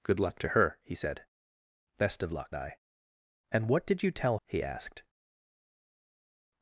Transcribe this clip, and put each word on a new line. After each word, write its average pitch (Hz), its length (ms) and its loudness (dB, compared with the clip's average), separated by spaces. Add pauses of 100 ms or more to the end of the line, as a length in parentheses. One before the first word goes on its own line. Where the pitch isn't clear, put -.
"Good 95 160 2
luck 92 200 -2
to - 100 -2
her," 92 320 4
he - 140 -10
said. 73 300 -6 (720)
"Best - 260 0
of 85 80 -4
luck," 76 240 -6
I. 71 240 -8 (720)
"And 110 160 0
what 143 180 2
did 185 180 0
you 190 80 2
tell?" 120 340 0
he - 160 -2
asked. - 420 -8 (1600)